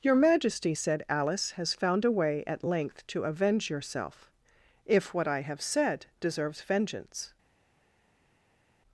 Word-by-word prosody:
"Your 270 -1 +6
Majesty," 265 - +5
said 155 0 -1
Alice, 150 +7 +1
"has 175 -1 -1
found 190 +4 +1
a 240 - +6
way 155 -7 +1
at 160 - -5
length 170 -5 -3
to - - -4
avenge 195 +5 +1
yourself, 145 -2 -7 0.6
if 200 -3 +3
what 170 -3 -1
I 140 -2 0
have 145 0 -8
said 295 -2 +1
deserves 155 -3 -3
vengeance." 200 +1 -3
175 Hz, 135 wpm, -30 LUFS, 150-205 Hz, 0.6 s, Your